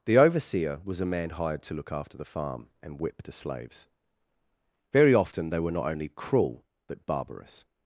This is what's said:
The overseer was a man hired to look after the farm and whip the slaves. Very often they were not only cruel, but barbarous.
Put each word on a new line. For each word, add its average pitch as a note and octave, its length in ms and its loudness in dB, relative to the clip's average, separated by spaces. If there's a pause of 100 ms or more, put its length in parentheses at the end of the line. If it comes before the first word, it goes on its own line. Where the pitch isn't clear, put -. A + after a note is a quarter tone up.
The A2+ 120 6
overseer G2+ 640 4
was F#2+ 160 -6
a F#2+ 60 0
man E2+ 260 -2
hired D#2+ 320 -4
to - 120 -8
look D2+ 160 -8
after D2 260 -8
the D2 80 -10
farm C2 440 -8 (120)
and D2 180 -14
whip D#2+ 220 -6
the - 100 -14
slaves. B1 560 -10 (1040)
Very C#3 220 8
often F2 360 2
they E2+ 100 -2
were E2+ 120 0
not E2+ 140 -2
only D#2 240 -4
cruel, D2 560 0 (220)
but - 180 -12
barbarous. C2 600 -8 (200)